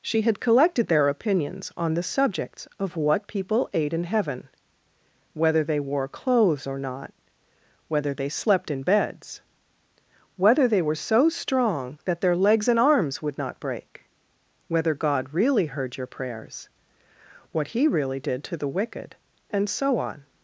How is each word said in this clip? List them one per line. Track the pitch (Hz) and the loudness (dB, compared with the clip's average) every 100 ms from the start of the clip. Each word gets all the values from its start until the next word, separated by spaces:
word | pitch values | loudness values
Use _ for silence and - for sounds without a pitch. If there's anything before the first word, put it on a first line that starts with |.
She | - 220 | 0 0
had | 214 208 | 2 0
collected | - 233 349 - 185 | 2 4 4 2 2
their | 160 143 | 4 2
opinions | 143 220 196 147 - - - | 0 0 0 0 -6 -12 -4
on | 170 | -2
the | 160 | -2
subjects | 175 - 269 160 123 - - _ | -2 -2 0 -2 -8 -10 -20 _
of | 196 170 | -6 -2
what | 147 170 - | 0 0 -2
people | 196 190 220 - | -6 -2 -2 0
ate | 170 151 | -2 -2
in | 165 | -2
heaven, | 175 214 160 127 - _ _ _ _ _ _ _ _ | -2 -2 -2 -6 -10 _ _ _ _ _ _ _ _
whether | 156 160 156 | 0 2 2
they | 151 151 | 2 -2
wore | 139 139 135 | -2 -2 -4
clothes | - - 247 208 143 139 | -6 0 4 4 2 -4
or | 135 | -6
not, | 135 131 - _ _ _ _ _ _ _ _ | -6 -8 -12 _ _ _ _ _ _ _ _
whether | 151 143 | -2 0
they | 139 139 | -2 -4
slept | - 233 185 - | -2 2 2 2
in | 135 | -4
beds, | 135 208 120 - - - _ _ _ _ _ _ _ _ _ - | 2 2 2 -6 -18 -20 _ _ _ _ _ _ _ _ _ 2
whether | 196 254 247 | 4 6 4
they | 208 | 4
were | 156 156 | 2 -2
so | - 226 320 | 2 4 4
strong | - - 262 240 151 127 147 - | 0 -2 0 2 0 -4 -6 -4
that | 170 | 0
their | 185 175 | 0 4
legs | 196 220 220 | 4 4 2
and | 233 | 2
arms | 262 285 151 - | 4 4 0 -2
would | 151 143 | -6 -4
not | 135 - | -6 -6
break, | 143 120 _ - _ _ _ _ _ _ _ | -6 -6 _ -20 _ _ _ _ _ _ _
whether | 160 160 | 0 0
God | 147 151 143 135 | 0 0 0 -2
really | 156 254 262 160 | 0 2 2 -2
heard | 131 131 - | -4 -6 -6
your | 127 | -10
prayers, | - 127 113 113 - - _ _ _ _ _ - - _ | -8 -8 -8 -12 -18 -20 _ _ _ _ _ -20 -20 _
what | 160 143 | -4 -2
he | 233 294 | 0 2
really | 170 135 135 | 2 0 -4
did | 139 131 | -2 -4
to | - 151 | -4 -6
the | 143 | -4
wicked, | 165 233 - - - _ _ _ | -2 -4 -6 -12 -18 _ _ _
and | 202 208 | -2 -2
so | - 277 214 | -2 0 0
on. | 120 135 139 _ | -2 -8 -18 _